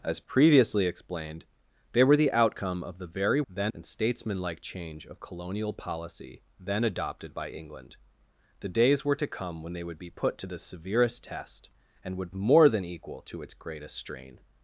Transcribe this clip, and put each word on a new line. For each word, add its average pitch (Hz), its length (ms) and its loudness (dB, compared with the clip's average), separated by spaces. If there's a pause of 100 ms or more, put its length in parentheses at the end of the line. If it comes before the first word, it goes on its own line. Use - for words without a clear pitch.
As 85 160 -4
previously 127 680 6
explained, 80 580 -6 (480)
they 120 100 6
were 143 140 8
the 151 140 4
outcome 95 520 0
of 85 140 -10
the 92 100 -10
very 98 400 0
then 98 260 -4
and - 120 -12
statesmanlike 98 760 -4
change 80 440 -10
of - 140 -16
colonial 98 540 -6
policy 82 680 -8 (160)
then 101 260 -2
adopted 82 500 -4
by 78 160 -6
England. 73 480 -12 (640)
The 101 100 -6
days 123 340 4
were 143 120 2
to - 120 -2
come 85 340 -8
when 85 120 -6
they 87 100 -6
would 85 140 -8
be 87 120 -12
put - 280 -2
to - 80 -6
the 92 120 -8
severest 104 680 0
test - 460 -12 (340)
and 92 120 -4
would 90 180 -6
more 131 340 8
than 104 160 2
equal 80 420 -10
to 82 160 -10
its 73 120 -12
greatest 78 420 -10
strain. 65 440 -10 (240)